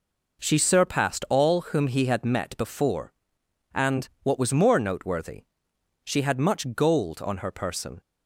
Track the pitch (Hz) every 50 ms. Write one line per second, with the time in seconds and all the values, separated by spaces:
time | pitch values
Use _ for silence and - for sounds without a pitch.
0 | _ _ _ _ _ _ _ _ - - 156 151 - - - 180 180 - - 139
1 | 107 95 - - - - 127 135 147 156 175 175 - - - 151 143 135 120 135
2 | 131 123 123 113 - 117 123 113 80 - - - 117 - - - 147 135 95 78
3 | 58 - _ _ _ _ _ _ _ _ _ _ _ _ - - 135 135 135 131
4 | 127 - _ _ _ 135 139 123 127 113 135 143 190 254 247 165 110 98 92 80
5 | - 92 90 82 80 - - 50 _ _ _ _ _ _ _ _ _ _ _ _
6 | _ - - 147 135 143 131 127 143 185 208 - - 127 113 - 147 160 165 143
7 | 101 82 78 - - 98 101 92 101 95 - - 101 90 87 - - - 64 92
8 | _ _ _ _ _